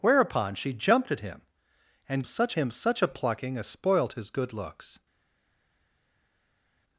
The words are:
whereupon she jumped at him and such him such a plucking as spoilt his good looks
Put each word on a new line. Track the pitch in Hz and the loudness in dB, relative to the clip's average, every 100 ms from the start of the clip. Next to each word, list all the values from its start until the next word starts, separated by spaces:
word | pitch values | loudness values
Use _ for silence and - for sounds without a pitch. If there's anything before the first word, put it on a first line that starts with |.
whereupon | 208 277 240 127 98 | 6 4 4 0 -2
she | 101 139 | -4 -6
jumped | 117 - 254 254 | -2 4 4 4
at | 120 | -6
him | 104 - _ _ _ _ _ _ - | -6 -12 _ _ _ _ _ _ -6
and | 135 | -4
such | 131 - 240 | -4 -2 0
him | - 131 | 0 -2
such | - 233 247 | 0 -2 0
a | 180 | -2
plucking | - 123 110 127 127 | 0 -2 -2 -4 -6
as | - | -6
spoilt | - 185 190 120 | -2 2 2 2
his | - 101 | -4 -6
good | - 127 | -4 -4
looks | 107 85 - - - _ _ _ _ _ _ _ _ _ _ _ _ _ _ _ _ _ _ _ | -6 -8 -12 -18 -18 _ _ _ _ _ _ _ _ _ _ _ _ _ _ _ _ _ _ _